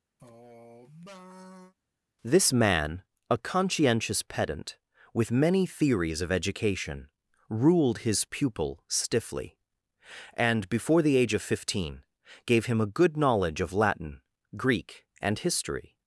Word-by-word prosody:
This 175 +10 +5
man, 95 -7 +2 0.3
a - - +2
conscientious 155 - +1
pedant, - - -6 0.4
with 115 -1 -1
many 170 +9 +3
theories 105 - -1
of 90 - -5
education, 95 - -3 0.4
ruled 135 +2 +3
his 110 -4 +1
pupil 110 - -4
stiffly; - - -2 0.8
and, 115 -5 +1
before 120 - +2
the 150 -4 +3
age 125 -4 +3
of 105 -3 -1
fifteen, 75 -8 -4 0.4
gave 115 -2 +3
him 120 -3 0
a 110 -2 -1
good 170 - +3
knowledge 110 - +1
of - - -4
Latin, 75 -5 -1 0.3
Greek, - - -2 0.2
and 100 +2 -1
history. 175 +7 -3
115 Hz, 110 wpm, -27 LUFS, 95-145 Hz, 0.8 s, This